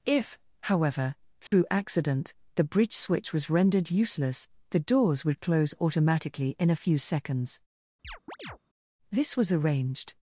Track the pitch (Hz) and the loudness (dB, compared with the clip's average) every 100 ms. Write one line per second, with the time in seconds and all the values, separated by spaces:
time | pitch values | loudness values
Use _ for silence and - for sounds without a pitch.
0 | - 277 220 - _ _ - 185 156 135 | 2 0 0 -12 _ _ 0 2 2 0
1 | 131 - - _ - 196 175 196 202 175 | -4 -6 -18 _ 2 2 4 -2 0 -2
2 | 147 135 - - - - 156 196 220 - | 0 -2 -4 -14 -6 -2 0 2 2 0
3 | - 175 - 160 143 165 190 190 165 180 | 0 -2 -2 -4 0 2 4 2 0 0
4 | 220 - 131 127 - - _ 180 147 262 | 0 0 -2 -4 -10 -16 _ -4 2 2
5 | 214 139 151 143 - 160 151 - 165 160 | 2 2 -2 -2 0 2 0 0 -2 2
6 | 151 160 156 - 135 - 170 165 - 151 | 2 2 -2 -4 -4 0 0 0 0 0
7 | - 151 - 127 123 - _ _ _ _ | 0 -4 -4 -4 -4 -8 _ _ _ _
8 | - - - - - - _ _ _ _ | -16 -14 -16 -16 -16 -16 _ _ _ _
9 | _ 202 302 - 190 170 156 143 131 131 | _ -2 -2 0 0 2 2 0 0 -4
10 | - - _ | -8 -16 _